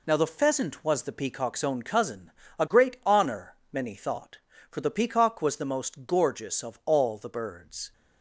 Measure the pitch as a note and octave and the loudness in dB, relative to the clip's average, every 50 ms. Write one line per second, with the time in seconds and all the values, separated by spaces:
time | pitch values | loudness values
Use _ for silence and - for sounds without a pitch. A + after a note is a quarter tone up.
0 | _ D#3+ D#3 D3+ D#3+ D#3 - - D4 D4 D4 - A#3 D3 - - - D#3 D3+ C3 | _ 0 2 2 2 0 0 2 2 2 4 2 -2 -4 -6 -6 -2 -2 -2 0
1 | - - - - C#3 C3 - - C3 A#2 - - - C#3+ C3+ B2 A#2+ - - A3+ | -2 -8 -6 -4 -4 -4 -2 -4 -4 -4 -2 -2 -2 -2 -2 -4 -6 0 0 0
2 | A3 D3+ G#2+ F#2 F2+ - _ _ - - - - D#3+ D3+ - A#3+ C4 B3+ - - | 0 0 -6 -12 -16 -20 _ _ -20 -20 -4 -4 -2 4 6 6 6 6 0 -4
3 | _ G3 G#3 G#3 F#3 C3+ A2 G2 F#2+ - - _ _ _ - C#3 B2+ A#2 G2+ - | _ 4 4 4 4 2 -2 -6 -10 -16 -20 _ _ _ -6 -6 -6 -6 -10 -8
4 | - C#3+ A#2 - - _ - - _ _ _ - - _ - D3+ C3+ D3 - G3+ | -6 -6 -6 -6 -8 _ -20 -20 _ _ _ -20 -20 _ -10 -4 -4 -2 0 0
5 | A#3 A#3 - A#3 A#3 A3 A3+ - D#3+ D3 C3+ - D3+ C#3 C3+ C3 B2 - - C#3+ | -2 0 4 2 2 2 2 -2 -2 -2 -2 -2 -6 -4 -4 -4 -6 -8 -12 -12
6 | B2+ - F3 F#3 E3+ C#3 A#2+ - A2 F#2+ - - - A#2 A2 - _ - D#3 D3 | -6 0 2 2 2 2 0 -4 -10 -6 -6 -6 -6 -8 -16 -10 _ 2 4 4
7 | C3 A#2 A2 G#2 - A#2+ - A#2+ A#2 G#2 F2 E2+ E2 _ - - - - _ _ | 4 2 -2 -8 -12 -10 -8 -6 -6 -6 -10 -14 -20 _ -14 -14 -14 -14 _ _
8 | _ _ _ _ | _ _ _ _